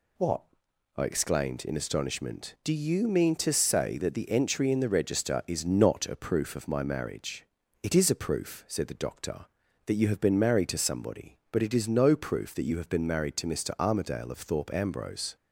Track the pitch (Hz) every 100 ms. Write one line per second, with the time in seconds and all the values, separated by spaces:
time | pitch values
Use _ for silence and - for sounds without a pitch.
0 | _ _ 180 - _ _ _ _ _ -
1 | 69 - - 76 67 64 - 76 - 78
2 | 69 - 64 57 - - - 156 151 175
3 | 233 185 165 160 - 151 - 95 58 64
4 | 87 - - 117 139 - 135 131 127 92
5 | 73 71 - 65 - 82 82 95 104 -
6 | - - - 85 - 69 - 73 69 67
7 | 58 50 - - _ _ _ _ - 175
8 | 185 - - 67 - - - - 73 64
9 | - - - - - _ _ _ - 107
10 | 107 101 101 98 113 117 87 78 - 64
11 | 57 55 - _ _ 113 110 120 107 117
12 | 139 151 - 64 50 - 78 85 82 87
13 | 82 80 73 - 85 78 - - 92 107
14 | - 60 60 62 - 78 - 87 101 64
15 | 50 50 - - _